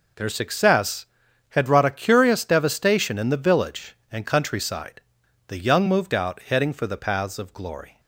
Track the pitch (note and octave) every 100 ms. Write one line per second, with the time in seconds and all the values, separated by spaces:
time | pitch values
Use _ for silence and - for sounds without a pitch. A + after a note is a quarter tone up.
0 | _ - G#2+ - A2 - G#3 C3+ G2+ -
1 | - _ _ _ _ - B2+ C#3+ C#3+ -
2 | - A#3 B3+ A3+ - E3 D3 - G3 G#3
3 | - G2+ A2+ C#3+ D#3 E3+ D#2+ - - _
4 | _ A2+ G#2 D3 C#3 G#2 - F2 D2 -
5 | _ _ _ _ - F#2+ G2+ D#3 G3 F#3+
6 | F#3 G#2+ F2+ - - C3 C#3+ C#3 A2 F#2+
7 | - G2 G2 - F#2+ - F2+ D2 - _